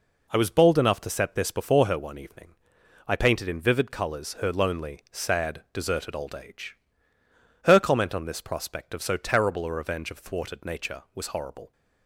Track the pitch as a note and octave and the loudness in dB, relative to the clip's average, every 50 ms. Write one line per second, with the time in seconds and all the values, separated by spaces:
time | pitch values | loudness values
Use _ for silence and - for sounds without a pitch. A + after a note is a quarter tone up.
0 | _ _ _ _ _ _ - A2 A#2 - _ - E3 E3+ D#3+ D#3 B2+ A2+ G2+ - | _ _ _ _ _ _ 0 0 0 4 _ 6 8 8 8 6 4 4 2 2
1 | - A2 - - G2+ - _ G#2 F#2+ - - G2+ - - C3 C#3+ C3 G2 F#2 D2+ | -4 -8 -2 -2 -2 -2 _ -4 -4 -2 -4 -6 0 2 4 4 4 4 0 -4
2 | D2 D2 C#2+ C#2+ C2+ - _ - - - _ _ _ _ _ _ _ _ _ - | -4 -8 -12 -12 -14 -16 _ -20 -20 -20 _ _ _ _ _ _ _ _ _ -16
3 | - - G2+ - - B2 A#2 - G2 F2+ E2+ E2 D#2+ A#2+ B2 B2+ C3 - - - | -4 -4 -2 4 4 4 4 4 0 -4 -6 0 0 2 2 2 0 -2 -2 -4
4 | G2 D#2+ D#2 D2 D2+ - - - - F#2+ F2 F#2+ G2 F#2+ F2+ E2 D#2 D2 C#2+ - | -4 -4 -4 -8 -10 -12 -8 -4 -4 -2 2 2 2 2 0 -4 -6 -10 -12 -14
5 | _ _ - - - - F#2 E2+ E2 D#2+ D#2 - _ _ _ G2+ E2+ - F2 D#2 | _ _ -12 -8 -2 0 0 0 0 -2 -6 -10 _ _ _ -6 -2 -2 -2 -2
6 | - - - D2+ D2 C#2 - C#2 - - - - - - - _ _ _ _ _ | -2 -6 -8 -8 -8 -8 -10 -14 -14 -18 -16 -16 -16 -16 -16 _ _ _ _ _
7 | _ _ _ _ _ _ _ _ _ _ _ _ - - F#3 G3 - - C#3+ A#2+ | _ _ _ _ _ _ _ _ _ _ _ _ 6 8 8 8 8 4 2 2
8 | G#2 F2+ - F#2 D#2+ E2 D#2+ - _ - E2+ D#2+ - - - E2 - _ - E2+ | 2 0 -2 -6 -6 -6 -10 -10 _ -8 -6 -6 -6 -8 -10 -12 -10 _ -10 -8
9 | - - F#2+ F2 - - - A2+ G#2+ G2+ E2+ F2 E2 E2 E2 D#2+ D#2 - E2+ E2 | -4 -4 -4 -4 -2 2 2 4 4 2 0 -2 -6 -4 -6 -6 -6 -6 -6 -6
10 | D#2+ - - - - - F#2+ F2 D#2+ - - - - F2 E2 D2+ - - C#2 C2+ | -8 -10 -12 -14 -12 -8 -6 -6 -6 -8 -12 -12 -8 -10 -8 -8 -8 -12 -12 -12
11 | _ _ _ F#2+ - - - E2 C#2+ C2 - - - _ _ _ _ _ _ _ | _ _ _ -12 -10 -8 -6 -8 -8 -8 -12 -16 -20 _ _ _ _ _ _ _
12 | _ | _